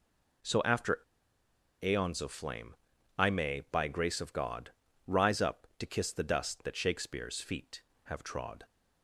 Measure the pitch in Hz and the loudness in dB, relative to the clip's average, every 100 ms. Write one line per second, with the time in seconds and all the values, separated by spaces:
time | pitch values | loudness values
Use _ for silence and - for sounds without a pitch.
0 | _ _ _ _ - 110 - 120 - - | _ _ _ _ 0 2 4 2 2 -2
1 | _ _ _ _ _ _ _ _ 92 101 | _ _ _ _ _ _ _ _ 2 2
2 | 90 82 71 - 80 57 57 - _ _ | 2 -2 -6 -6 -8 -8 -10 -18 _ _
3 | _ - 98 95 73 69 - 82 76 76 | _ 2 4 4 0 -2 0 0 0 0
4 | 85 - 80 82 64 58 - _ _ _ | 0 0 -4 -4 -4 -6 -12 _ _ _
5 | - 92 101 107 87 - - _ - - | 2 6 6 6 2 0 -16 _ -4 -2
6 | 90 - 78 76 - - - - 92 87 | -2 -4 0 0 0 -8 -8 -2 0 -2
7 | - 67 58 - - 82 _ - _ _ | -6 -8 -8 -10 -6 -6 _ -18 _ _
8 | - 76 - 65 62 55 - _ _ _ | -10 -10 -6 -6 -8 -12 -20 _ _ _